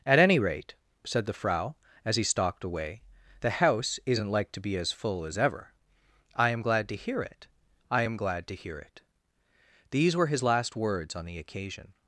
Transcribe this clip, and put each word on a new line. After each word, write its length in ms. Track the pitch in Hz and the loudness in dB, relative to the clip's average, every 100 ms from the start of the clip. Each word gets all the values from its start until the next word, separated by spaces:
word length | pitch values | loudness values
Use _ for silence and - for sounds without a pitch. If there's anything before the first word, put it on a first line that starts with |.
"At 120 | - 139 | 6 6
any 200 | 185 170 | 8 6
rate," 340 | 95 76 - - _ _ | 2 -2 -10 -20 _ _
said 220 | - 120 101 | -2 -2 -2
the 60 | |
Frau 420 | - 104 85 107 160 _ - | -2 0 0 -2 -8 _ -10
as 120 | 110 | -2
he 80 | 113 | 0
stalked 400 | 104 - 90 - | 2 2 0 -2
away," 400 | 92 85 78 98 - - - - | -6 -4 -6 -10 -20 -20 -20 -4
the 100 | 120 | -2
house 480 | - 170 113 - - | 4 4 4 -2 -6
isn't 260 | - 117 104 | 0 0 2
like 200 | 104 101 | -2 -2
to 60 | - | -8
be 160 | 101 95 | -4 -4
as 140 | 82 | -4
full 340 | - 113 92 | -4 -4 -4
as 120 | 80 85 | -6 0
ever."" 360 | 135 - - _ _ _ _ _ _ | 0 -2 -16 _ _ _ _ _ _
I 140 | - 120 | 0 0
am 120 | 117 | 2
glad 280 | 113 113 104 | 0 0 0
to 60 | |
hear 260 | 104 - 254 | -6 -6 -6
it. 260 | 104 - - _ _ _ _ | -6 -12 -20 _ _ _ _
I 120 | 123 | 0
am 140 | 113 | 0
glad 320 | 110 101 87 87 | -2 -2 -4 -6
to 80 | |
hear 240 | 95 87 76 | -10 -10 -12
it." 220 | - - _ _ _ _ _ _ _ _ _ | -14 -20 _ _ _ _ _ _ _ _ _
These 240 | 139 170 | 2 2
were 120 | 170 160 | 4 2
his 160 | 143 | 2
last 340 | 120 120 117 - | 2 2 0 -2
words 380 | 107 95 80 | -2 -2 -4
on 100 | 87 | -8
the 140 | 85 85 | -8 -10
occasion. 540 | - 98 98 - - _ | -10 -10 -8 -10 -16 _